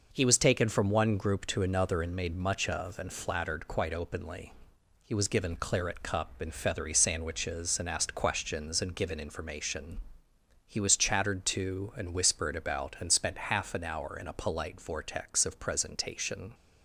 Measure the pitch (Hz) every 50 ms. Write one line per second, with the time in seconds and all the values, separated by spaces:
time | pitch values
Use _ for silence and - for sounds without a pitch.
0 | _ - - - 135 123 120 - - 135 123 - 120 110 - - 104 98 101 110
1 | 110 113 107 98 - 104 98 95 - - - 110 95 92 95 92 95 - 95 82
2 | 82 85 87 92 90 87 82 92 90 95 98 - - - - 85 85 90 - -
3 | 87 92 - - - - - 87 85 87 80 78 - - - - 92 80 80 82
4 | 85 - - 87 87 80 87 - - - - - - - _ _ _ _ - _
5 | _ - 113 101 104 - - 107 95 87 85 - - - - 95 90 87 - -
6 | - - - 82 78 - - - - 80 - - - 98 82 - 76 76 78 -
7 | - 95 82 80 80 82 82 - - 85 85 85 85 87 - - 87 85 80 78
8 | - - - - - 87 - - - - 85 78 76 78 80 - 101 90 85 -
9 | 101 85 85 76 76 73 - - 80 78 73 73 - - - 78 71 76 - -
10 | - - - - _ _ _ _ _ _ - _ _ _ - 113 101 98 - -
11 | - - 107 98 98 104 98 95 - - - 104 95 92 92 92 98 101 - -
12 | 98 85 85 90 90 - - - 85 76 73 82 - 76 71 69 67 69 - -
13 | 92 85 - - - 90 - - - - 110 101 - - - 95 82 82 80 78
14 | 69 71 - - 95 80 - - - 104 80 82 76 85 - - - - 82 76
15 | - - - - - - - - - - - - - - 76 73 - - - -
16 | - - - - - - 101 98 92 107 120 - - - - _